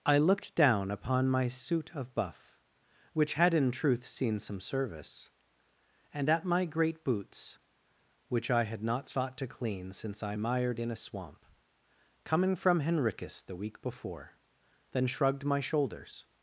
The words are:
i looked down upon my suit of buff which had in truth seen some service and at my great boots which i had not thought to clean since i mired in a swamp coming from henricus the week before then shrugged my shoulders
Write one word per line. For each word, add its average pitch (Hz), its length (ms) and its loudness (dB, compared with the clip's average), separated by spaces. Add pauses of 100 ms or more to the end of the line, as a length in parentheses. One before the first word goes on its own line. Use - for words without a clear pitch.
i 143 120 6
looked 175 380 2
down 110 340 6
upon 127 400 0
my 131 180 2
suit 156 480 -4
of 127 200 -8
buff - 440 -4 (540)
which 151 200 2
had 170 200 4
in 143 160 4
truth 123 340 2
seen 110 360 -2
some 98 200 -6
service 95 720 -6 (840)
and 143 160 0
at 160 160 2
my 180 220 2
great 160 380 0
boots - 560 -4 (680)
which 120 220 0
i 120 140 4
had 104 180 -4
not 117 260 -2
thought 127 300 -4
to 131 100 -4
clean 98 440 -6
since 101 320 -6
i 104 140 -4
mired 120 440 0
in 117 100 -4
a 117 60 -4
swamp - 500 -10 (760)
coming 185 320 2
from 175 240 4
henricus 139 640 0
the 92 140 -8
week 104 240 -8
before 92 540 -8 (560)
then 127 140 2
shrugged 135 380 0
my 143 160 0
shoulders 135 640 -4 (180)